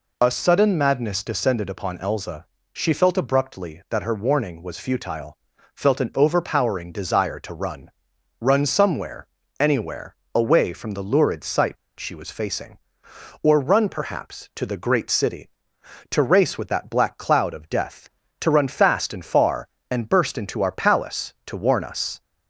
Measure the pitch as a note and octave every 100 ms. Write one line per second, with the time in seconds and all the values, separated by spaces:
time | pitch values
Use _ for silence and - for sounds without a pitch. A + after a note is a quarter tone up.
0 | _ _ B2 - - F3 G#3+ E3+ C#3+ C3
1 | A2+ F#2+ - A2 C3+ A#2+ G2+ F#2 F#2+ F2+
2 | F#2+ G#2+ F#2 D#2 - _ _ - - D3+
3 | F#3 F3+ C3 C3 C3 - F2 D#2+ _ A2
4 | F#2 G#2+ A2 C#3+ G2 E2+ F2 F2 - B2+
5 | F#2 D#2+ D2+ - _ _ _ - C#3+ C3
6 | B2 - D3+ E3+ F3 D3 A#2+ F#2+ E2+ F#2
7 | F#2 G#2 F#2 D#2 - E2 F#2 D2 E2+ _
8 | _ _ _ _ A#2+ C#3 C#3+ - G3+ C3
9 | D#2 A#1 - _ _ _ D3 C3+ E2 D2+
10 | - _ _ A#2+ A#2 D#3+ G2+ E2 A2+ G2
11 | G2 C#3 C3 D#2+ - - A2+ - _ -
12 | - D#2+ - - G#2+ - A1+ G#2+ _ _
13 | - - - - D3+ D3+ C3 G#3 G#3+ -
14 | - D2+ - - - - G#2+ G2 A#2 B2
15 | - - B2+ E2 - _ _ _ - -
16 | - - B2+ F#3+ E3 - G2+ G2 - A#2+
17 | A2 - - D3 F#2+ D#2+ D#2 A2+ - -
18 | - _ _ _ - D3 C3+ - F#3+ A2
19 | - G2+ - D3 G#2 B1 - _ _ B2
20 | A2 F#3 D3 - G2+ A2 F#2+ - G3+ D#3+
21 | - - - _ - F#2+ G#2+ A#2 C#2+ -
22 | - - _ _